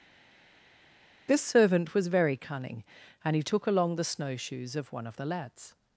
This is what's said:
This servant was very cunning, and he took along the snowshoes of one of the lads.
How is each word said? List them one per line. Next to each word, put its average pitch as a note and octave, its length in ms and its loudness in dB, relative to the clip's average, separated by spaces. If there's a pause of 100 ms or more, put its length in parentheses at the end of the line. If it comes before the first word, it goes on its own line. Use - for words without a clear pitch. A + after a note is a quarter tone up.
(1300)
This C#4+ 140 4
servant F3+ 500 4
was F#3+ 140 2
very E3+ 280 2
cunning, B2+ 480 -10 (400)
and D#3 120 2
he D#3 80 2
took - 240 -2
along F3 300 2
the E3 60 -4
snowshoes B2+ 720 -8
of D3 160 -8
one A#2 140 -10
of A2+ 140 -12
the C#3 80 -8
lads. D#3 480 -10 (240)